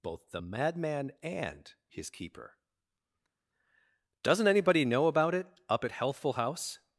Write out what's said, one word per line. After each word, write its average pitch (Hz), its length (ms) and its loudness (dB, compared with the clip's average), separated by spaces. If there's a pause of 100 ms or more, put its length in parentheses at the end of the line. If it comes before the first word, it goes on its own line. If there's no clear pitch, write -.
"Both 82 300 -10
the 87 100 -8
madman 143 720 -4 (140)
and 143 500 -8 (140)
his - 200 -14
keeper." - 480 -16 (1600)
"Doesn't 208 260 4
anybody 180 380 6
know 127 220 4
about 160 260 2
it 185 140 -4 (200)
up 117 160 0
at 120 100 -4
Healthful 135 420 -2
House? 127 460 -4 (180)